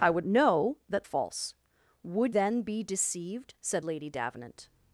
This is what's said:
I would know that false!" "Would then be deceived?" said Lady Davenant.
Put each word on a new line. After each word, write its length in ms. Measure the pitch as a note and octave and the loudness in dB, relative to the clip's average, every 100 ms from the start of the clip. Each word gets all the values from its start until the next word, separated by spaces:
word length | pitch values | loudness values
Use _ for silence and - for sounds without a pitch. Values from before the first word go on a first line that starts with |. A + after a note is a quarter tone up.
I 80 | F3 | 4
would 160 | E3+ | 4
know 540 | E3+ A3 C#4+ E3 G3+ D4 _ | 4 4 6 4 2 -2 _
that 180 | G3+ | -4
false!" 520 | - C#3 F#2+ - - - _ _ _ _ | -2 -4 -2 -6 -10 -12 _ _ _ _
"Would 340 | F3 F#3 B3+ | -6 0 2
then 320 | G#3+ G3 A#3+ | 2 2 0
be 220 | G#3 G#3+ | -2 -6
deceived?" 720 | G#3 F#3+ - F3+ F3 A3+ C4+ - | -4 -2 -2 -4 -8 -10 -12 -12
said 240 | - F#3 | -4 -4
Lady 260 | D#3+ D#3 D3 | -2 -6 -6
Davenant. 600 | C3+ A#2+ A#2+ A#2+ - - _ _ | -4 -4 -6 -16 -18 -20 _ _